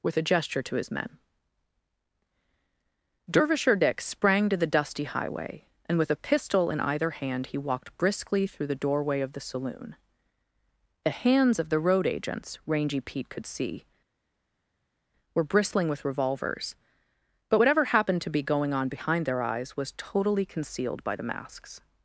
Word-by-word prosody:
With 160 Hz, -, -1 dB
a 160 Hz, -, +3 dB
gesture 165 Hz, -1 st, +1 dB
to -, -, -6 dB
his -, -, -2 dB
men, -, -, -6 dB, 2.1 s
Dervisher 300 Hz, -8 st, +5 dB
Dick -, -, +3 dB
sprang 200 Hz, +1 st, +3 dB
to 195 Hz, -, +2 dB
the 165 Hz, -2 st, +2 dB
dusty 150 Hz, -1 st, 0 dB
highway, -, -, -6 dB, 0.2 s
and 170 Hz, 0 st, +1 dB
with 160 Hz, -, +2 dB
a 150 Hz, -, -1 dB
pistol 195 Hz, -, +2 dB
in 155 Hz, -, -2 dB
either 150 Hz, +4 st, 0 dB
hand 130 Hz, -3 st, -4 dB
he -, -, -5 dB
walked 130 Hz, -2 st, -5 dB
briskly 195 Hz, +1 st, +1 dB
through 145 Hz, -6 st, -6 dB
the 140 Hz, -, -1 dB
doorway 145 Hz, 0 st, 0 dB
of 135 Hz, 0 st, -3 dB
the 140 Hz, -, -9 dB
saloon. 130 Hz, -1 st, -7 dB, 1.1 s
The -, -, +2 dB
hands 255 Hz, -3 st, +4 dB
of 160 Hz, -1 st, -1 dB
the 155 Hz, -1 st, +2 dB
road 185 Hz, +2 st, +3 dB
agents, -, -, -4 dB
Rangy 150 Hz, -3 st, 0 dB
Pete 130 Hz, +1 st, -8 dB
could -, -, -10 dB
see, -, -, -6 dB, 1.5 s
were 165 Hz, -, +3 dB
bristling 195 Hz, +1 st, +2 dB
with 145 Hz, 0 st, -4 dB
revolvers, 135 Hz, -1 st, -2 dB, 0.7 s
but 220 Hz, -, +5 dB
whatever 285 Hz, +6 st, +6 dB
happened 210 Hz, -7 st, +3 dB
to -, -, -5 dB
be 150 Hz, -, 0 dB
going 145 Hz, 0 st, 0 dB
on 130 Hz, -1 st, 0 dB
behind 160 Hz, +4 st, -1 dB
their 130 Hz, -1 st, 0 dB
eyes 120 Hz, +3 st, -4 dB
was 140 Hz, -1 st, -5 dB
totally 200 Hz, 0 st, 0 dB
concealed 145 Hz, -8 st, -6 dB
by -, -, -1 dB
the -, -, -8 dB
masks. -, -, -9 dB
155 Hz, 160 wpm, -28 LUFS, 140-195 Hz, 2.1 s, whatever